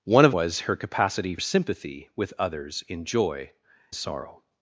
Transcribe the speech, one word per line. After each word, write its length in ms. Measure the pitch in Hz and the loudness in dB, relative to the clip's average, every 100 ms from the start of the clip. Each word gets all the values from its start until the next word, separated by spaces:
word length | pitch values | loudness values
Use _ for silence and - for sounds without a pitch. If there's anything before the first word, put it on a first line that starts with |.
One 220 | - 120 | 6 8
of 80 | 147 | 8
was 320 | 92 85 82 | 6 0 -2
her 140 | - 101 | -4 -4
capacity 600 | - - 98 - 92 87 | -4 0 0 0 -6 -6
sympathy 720 | - 190 170 92 78 71 - - | -2 0 0 -6 -8 -12 -12 -6
with 180 | 98 - | -4 -2
others 460 | 92 78 73 - - | -4 -4 -10 -12 -10
in 180 | 87 80 | -10 -2
joy 460 | 117 92 69 67 _ _ _ _ | 0 0 -2 -12 _ _ _ _
sorrow. 480 | - - 71 71 - _ _ | -10 -8 -8 -10 -18 _ _